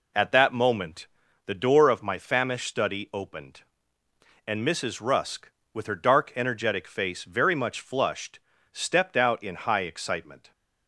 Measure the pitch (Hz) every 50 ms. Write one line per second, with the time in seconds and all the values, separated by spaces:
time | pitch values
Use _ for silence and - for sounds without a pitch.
0 | _ _ _ 104 101 - - 131 135 - 123 120 120 127 120 104 90 80 82 -
1 | - _ _ _ _ _ _ _ _ - 101 90 104 123 139 151 151 135 117 -
2 | 107 101 95 90 - - 135 127 127 131 127 120 - - - 123 107 98 98 98
3 | 104 _ - 101 95 - - 80 71 67 _ - _ _ _ _ _ _ _ _
4 | _ _ _ _ _ _ _ _ _ - 107 107 113 147 175 - - 117 95 -
5 | 107 120 135 95 73 - - - - - _ _ _ _ _ 110 104 - 104 87
6 | - 127 131 147 139 - - 127 123 127 117 104 113 110 101 95 - - - -
7 | 98 92 87 - - 90 87 117 139 185 180 143 123 107 - - - - 127 135
8 | 120 80 76 - - - - - _ _ _ _ _ _ _ - - - - 175
9 | 185 185 - 123 123 123 113 - - 98 90 - - 120 110 98 92 82 - -
10 | - - 92 85 78 76 71 71 _ - _ _ _ _ _ _ _